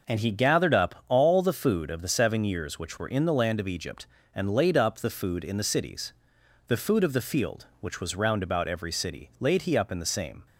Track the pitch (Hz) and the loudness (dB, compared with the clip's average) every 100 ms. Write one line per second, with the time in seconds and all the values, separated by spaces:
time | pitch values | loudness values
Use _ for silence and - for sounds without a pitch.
0 | - 113 117 98 127 165 175 110 90 - | -4 -2 0 2 4 4 4 4 2 -4
1 | - 127 151 185 185 139 139 87 78 82 | 0 4 6 4 2 0 0 0 -2 -6
2 | 90 - 113 110 104 87 76 - 82 - | -4 2 2 2 0 -2 -6 -8 -10 -8
3 | 82 131 165 139 113 110 98 87 - - | -4 0 0 2 2 0 -2 -6 -8 -12
4 | - _ _ - 98 110 175 151 110 - | -18 _ _ -6 -2 2 4 4 2 0
5 | 113 - 95 87 87 101 104 143 69 50 | -6 -2 -4 -2 -4 -4 -2 -2 -4 -12
6 | - _ _ _ _ _ - 123 - 220 | -14 _ _ _ _ _ -4 -2 2 2
7 | 180 131 - 151 90 50 - _ 92 - | 2 0 -2 -2 -2 -6 -20 _ -10 -8
8 | 87 90 110 107 90 90 82 87 85 - | -8 0 0 0 0 -2 -2 -4 -6 -4
9 | 92 69 - _ 127 180 - 131 98 90 | -6 -8 -18 _ 0 0 2 0 0 -4
10 | 80 - 78 - - | -4 -4 -6 -10 -20